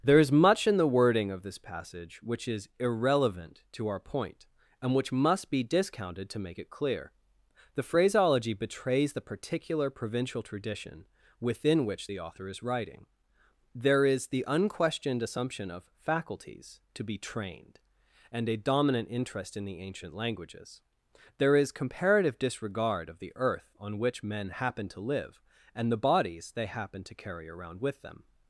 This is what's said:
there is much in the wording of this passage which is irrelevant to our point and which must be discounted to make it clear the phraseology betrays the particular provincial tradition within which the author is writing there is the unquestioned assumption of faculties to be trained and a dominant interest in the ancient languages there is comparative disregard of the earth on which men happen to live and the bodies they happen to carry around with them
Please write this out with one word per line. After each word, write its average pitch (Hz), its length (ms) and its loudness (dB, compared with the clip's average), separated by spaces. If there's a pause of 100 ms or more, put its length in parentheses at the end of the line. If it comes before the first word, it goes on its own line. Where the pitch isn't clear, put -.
there 143 160 8
is 143 120 6
much 175 340 6
in 208 120 4
the 170 100 4
wording 120 420 6
of 92 140 -8
this 98 160 -10
passage 85 640 -12
which 117 240 -6
is 107 220 -4 (100)
irrelevant 120 800 0 (120)
to 107 140 -4
our 101 120 -2
point - 480 -6 (340)
and 147 140 2
which 135 160 2
must 151 400 2
be 135 100 2
discounted 107 680 -2
to 113 80 -8
make 87 180 -8
it - 140 -14
clear 113 400 -4 (640)
the 131 80 -2
phraseology 170 680 4
betrays 131 600 0
the - 80 -6
particular 151 680 -4
provincial 120 500 -4
tradition 101 640 -10 (340)
within 135 460 4
which 98 240 -4
the 98 100 -8
author 87 300 -10
is 98 160 -10
writing 117 440 -6 (680)
there 139 300 6
is 135 220 2
the 131 200 -2
unquestioned 156 760 0
assumption 117 480 -6
of 87 300 -12
faculties - 800 -6 (160)
to - 80 -8
be 104 160 -6
trained - 640 -10 (500)
and 117 160 -2
a 113 100 0
dominant 135 540 2
interest 120 460 -6
in 101 80 -6
the 92 160 -10
ancient 92 340 -12
languages 101 680 -8 (580)
there 139 180 6
is 143 160 2
comparative 175 680 2
disregard 107 680 -2
of 85 100 -16
the 92 160 -12
earth 120 420 -2
on 104 220 -8
which 120 240 -2
men 104 280 -6
happen 107 420 -6
to 95 100 -14
live 110 420 -4 (320)
and 117 160 -2
the 113 140 0
bodies 127 480 0
they 117 140 -4
happen 98 380 -8
to - 180 -18
carry 85 260 -10
around 85 320 -14
with 135 220 -4
them - 240 -18 (240)